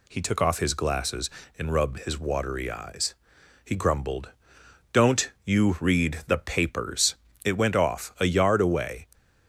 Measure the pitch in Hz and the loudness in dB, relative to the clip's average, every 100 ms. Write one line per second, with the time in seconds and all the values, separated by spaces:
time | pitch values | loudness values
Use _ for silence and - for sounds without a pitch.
0 | _ - - - 82 82 76 73 78 67 | _ -8 -4 2 2 2 -2 0 0 0
1 | - 62 64 - - - 80 78 73 64 | -4 -6 -8 -10 -20 -8 -2 0 0 -2
2 | - 73 73 69 65 65 64 57 57 - | -8 -6 -2 -2 -2 -6 -6 -8 -12 -6
3 | - - _ _ - _ - 98 87 76 | -8 -8 _ _ -20 _ -8 -2 0 0
4 | 65 65 67 _ _ - - - _ 123 | -2 -6 -8 _ _ -20 -20 -20 _ 4
5 | 120 127 - _ - 101 104 90 85 87 | 6 4 -4 _ 0 4 4 2 2 2
6 | 85 73 - 85 - - 82 - 60 - | 2 -2 -2 -2 0 -2 -2 -4 -8 -2
7 | - - _ _ 104 95 110 98 78 58 | -2 -2 _ _ -2 0 2 2 0 -2
8 | - - 92 90 95 107 90 85 60 58 | -12 -2 0 4 4 4 2 2 -4 -10
9 | - _ _ _ | -18 _ _ _